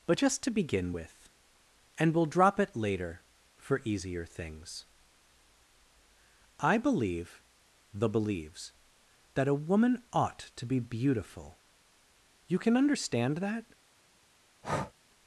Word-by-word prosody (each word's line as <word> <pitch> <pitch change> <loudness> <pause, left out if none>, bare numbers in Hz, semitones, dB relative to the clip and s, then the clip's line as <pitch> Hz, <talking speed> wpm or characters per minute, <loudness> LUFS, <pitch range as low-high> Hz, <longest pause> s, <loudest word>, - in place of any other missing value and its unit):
But 170 - +3
just 275 0 +2
to 270 - 0
begin 100 - -1
with 80 -2 -12 0.7
and 160 +1 +4
we'll 170 0 +4
drop 185 +6 +5
it 195 -10 0
later 90 -6 -3 0.3
for 135 -1 -1
easier 95 -6 -4
things 80 -1 -12 1.7
I 215 +5 +4
believe, 95 - -1 0.5
the 115 +3 0
believes, 105 -8 -3 0.6
that 135 0 +2
a 140 - +4
woman 210 - +3
ought 160 - -1
to - - -9
be 130 +1 0
beautiful. 120 -3 -3 0.9
You 180 +3 +1
can 230 +5 +4
understand 150 - +2
that?" 210 +4 -4
135 Hz, 110 wpm, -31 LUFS, -, 1.7 s, drop